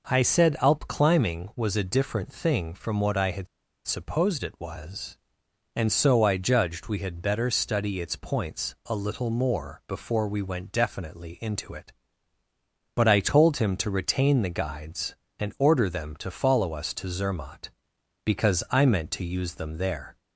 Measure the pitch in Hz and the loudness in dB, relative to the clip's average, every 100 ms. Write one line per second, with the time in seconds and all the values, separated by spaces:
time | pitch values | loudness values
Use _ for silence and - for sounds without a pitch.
0 | - 131 127 - 165 147 135 151 - - | 2 2 4 4 4 6 2 2 -2 2
1 | 151 170 98 82 92 - 110 98 95 131 | 4 4 2 -2 -8 -2 0 0 2 0
2 | 135 104 - - 165 123 82 95 - 104 | 0 -2 -4 -2 0 0 -2 -6 -2 0
3 | 104 98 95 92 92 _ _ _ - - | 2 2 0 -2 -8 _ _ _ -8 -8
4 | - 156 196 165 82 - 82 73 78 98 | -4 0 0 0 -6 -8 -10 -10 -10 -12
5 | - - _ _ _ _ _ - 110 - | -14 -16 _ _ _ _ _ 0 0 2
6 | 143 123 107 92 92 123 87 85 - 101 | 4 4 4 2 2 2 2 -4 -6 -4
7 | 95 85 101 104 123 - - 104 101 95 | -4 -4 -2 0 -2 -2 -2 -2 -2 -4
8 | 85 - - 131 82 - - - - 107 | -4 -8 -4 -4 -4 -6 -10 -10 -6 -4
9 | 101 - 120 117 127 101 69 76 - - | -2 -4 -2 0 0 0 -4 -14 -8 -8
10 | - 113 107 104 98 90 92 117 117 - | -2 0 0 -2 -2 -6 -4 0 0 -2
11 | 82 85 85 85 113 107 - 78 - _ | -10 -10 -12 -8 -6 -6 -6 -14 -14 _
12 | _ _ _ _ _ _ _ _ _ - | _ _ _ _ _ _ _ _ _ 2
13 | 110 104 - 147 160 147 104 92 107 95 | 6 4 6 4 4 4 -2 0 -2 -2
14 | - - 139 139 95 87 78 76 76 - | -2 0 4 4 2 -2 -4 -6 -10 -8
15 | - - _ _ 104 - 139 156 98 87 | -10 -12 _ _ -6 2 4 4 2 0
16 | 76 73 95 - 131 131 90 78 - - | -6 -8 -10 -2 2 2 2 -4 -6 -6
17 | 95 90 98 90 69 - - _ _ _ | -6 -2 -2 -2 -6 -14 -18 _ _ _
18 | _ _ - 101 110 90 - 127 143 92 | _ _ -2 2 2 2 0 4 4 4
19 | 78 - 87 92 90 - 80 80 92 76 | 0 -6 -4 -2 -4 -4 -8 -2 -2 -2
20 | 71 _ _ | -8 _ _